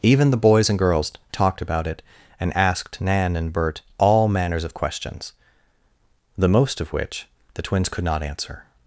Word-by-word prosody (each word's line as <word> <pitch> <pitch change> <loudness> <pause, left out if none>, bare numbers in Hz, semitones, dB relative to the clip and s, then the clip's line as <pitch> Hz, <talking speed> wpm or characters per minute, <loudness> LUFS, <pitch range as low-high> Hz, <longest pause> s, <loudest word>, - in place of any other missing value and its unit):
Even 135 +5 +6
the 125 - +2
boys 110 -1 +6
and 100 -2 0
girls 90 -5 +1 0.2
talked 95 0 0
about 80 0 -3
it 80 0 -7 0.4
and - - -3
asked 95 0 0
Nan 95 -2 0
and 80 0 -4
Bert 80 -1 -3 0.2
all 110 +2 +5
manners 90 -4 -1
of 80 - -8
questions, - - -7 1.0
the 95 -1 +3
most 125 +8 +3
of - - -7
which - - -5 0.3
the - - -8
twins 95 -2 -1
could - - -6
not 80 -2 -1
answer. 75 -1 -8
95 Hz, 175 wpm, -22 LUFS, 85-105 Hz, 1.0 s, Even